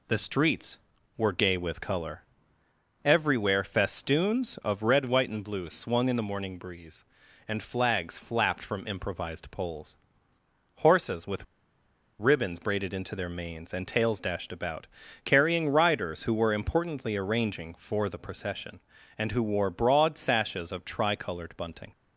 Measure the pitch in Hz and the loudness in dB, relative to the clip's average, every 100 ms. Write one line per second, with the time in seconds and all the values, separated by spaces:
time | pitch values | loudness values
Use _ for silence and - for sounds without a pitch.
0 | - 110 - 131 156 117 - - _ _ | 0 -2 0 2 2 0 -6 -12 _ _
1 | _ - 107 92 98 92 87 82 - 92 | _ 0 0 4 2 4 -2 -4 -4 -4
2 | 78 76 _ _ _ _ _ _ _ _ | -4 -10 _ _ _ _ _ _ _ _
3 | 143 160 151 127 101 98 95 113 98 - | 4 4 4 2 4 2 2 2 2 0
4 | - 143 196 240 247 - - 101 110 139 | 2 2 2 0 -4 -4 -2 0 4 2
5 | 131 127 131 107 101 101 87 - - 120 | 4 2 2 -4 -4 -6 -4 -6 0 2
6 | 127 120 104 101 95 92 90 87 82 - | 2 0 -2 -4 -6 -8 -12 -12 -14 -18
7 | _ _ - - - 107 - 120 123 107 | _ _ -20 -18 -6 -6 -4 0 2 2
8 | 85 - - 113 101 90 - 101 104 101 | -2 -12 -4 2 2 0 -6 -6 -6 -6
9 | 101 92 85 80 - - 87 78 76 - | -6 -6 -6 -8 -10 -8 -6 -6 -14 -18
10 | _ _ _ _ _ _ _ _ 156 180 | _ _ _ _ _ _ _ _ 6 6
11 | - 85 - 95 - _ _ _ _ _ | 2 -6 -4 -6 -8 _ _ _ _ _
12 | _ - 110 143 101 87 107 101 95 95 | _ 0 4 4 2 -2 -2 -2 -2 -4
13 | 92 95 87 87 85 80 82 92 92 120 | -6 -6 -4 -4 -6 -8 -6 -6 0 2
14 | 117 104 95 85 - 87 87 80 - - | 2 0 -4 -6 -8 -6 -6 -6 -12 -20
15 | - - - 139 156 170 156 143 170 139 | -20 -14 4 4 6 2 4 4 4 2
16 | 87 80 - 110 110 104 104 165 170 143 | -2 -4 -2 2 2 2 0 0 -2 -6
17 | 113 101 95 117 110 95 82 82 - 107 | -4 -2 0 0 0 -4 -12 -14 -4 -2
18 | 104 - - - 104 98 - - _ - | -2 -4 -12 -8 -6 -6 -12 -16 _ -20
19 | - - 110 120 110 101 98 85 117 143 | -20 -6 -2 0 0 2 0 2 4 6
20 | 160 151 - 113 107 92 85 92 - - | 4 0 0 0 0 -6 -6 -8 -8 -2
21 | 104 104 - 87 82 - 85 - - _ | -2 -2 -4 -8 -8 -8 -10 -8 -18 _
22 | _ | _